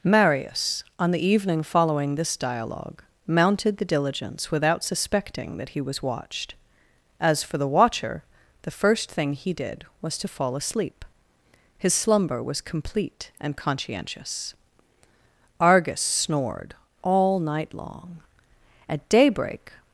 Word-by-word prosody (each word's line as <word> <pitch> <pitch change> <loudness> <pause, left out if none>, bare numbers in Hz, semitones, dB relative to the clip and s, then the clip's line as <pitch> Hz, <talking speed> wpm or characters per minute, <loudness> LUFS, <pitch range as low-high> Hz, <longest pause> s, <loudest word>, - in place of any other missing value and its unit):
Marius, 185 -7 +4
on 175 0 +2
the 170 -1 0
evening 190 -4 +3
following 150 -3 +2
this 165 +1 -1
dialogue, 130 +7 -7 0.2
mounted 190 +5 +3
the 210 - -3
diligence 145 -4 -3
without 155 +1 +2
suspecting 200 +1 -2
that - - -9
he 145 - -5
was 135 0 -5
watched. 130 -4 -6 0.6
As 155 -2 +3
for 160 - -5
the 140 -2 -1
watcher, 230 - +3 0.4
the - - -7
first 220 +2 +2
thing 145 -4 -2
he 145 +7 -5
did 175 - -7 0.2
was 160 -1 -4
to 200 - -5
fall 130 -6 -4
asleep. 205 +10 -4 0.7
His 185 -3 +2
slumber 190 - +3
was 145 +3 -4
complete 175 +4 -6
and 150 -1 -5
conscientious. 140 -2 -5 1.1
Argus 170 -4 +6
snored 140 -8 0 0.3
all 190 +1 +4
night 155 -1 -3
long. 175 -1 -14 0.7
At 150 -1 -6
daybreak 260 +6 +4
165 Hz, 125 wpm, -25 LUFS, 145-190 Hz, 1.1 s, Argus